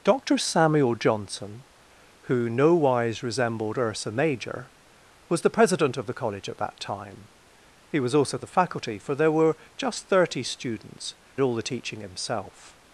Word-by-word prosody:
Doctor 270 +7 +3
Samuel 155 - +4
Johnson, 105 +1 -2 0.6
who 120 -2 0
nowise 125 - +4
resembled 115 -3 -2
Ursa 115 -2 -2
Major, 130 +1 -2 0.6
was 170 -3 +1
the 205 - +5
president 190 - +4
of - - -6
the 125 - -5
College 100 -6 -6
at - - -10
that - - -6
time. - - -10 0.6
He - - +1
was 125 +4 -1
also 135 -3 +3
the 120 - -12
faculty, 170 - 0
for 145 +9 -5
there 155 +3 +4
were 160 0 +4 0.2
just 245 -5 -4
thirty 175 -7 +4
students 120 -2 -7 0.3
all 135 -3 +2
the 115 - -2
teaching 115 -1 -6
himself. 90 -3 -8
130 Hz, 150 wpm, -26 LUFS, 115-160 Hz, 0.6 s, the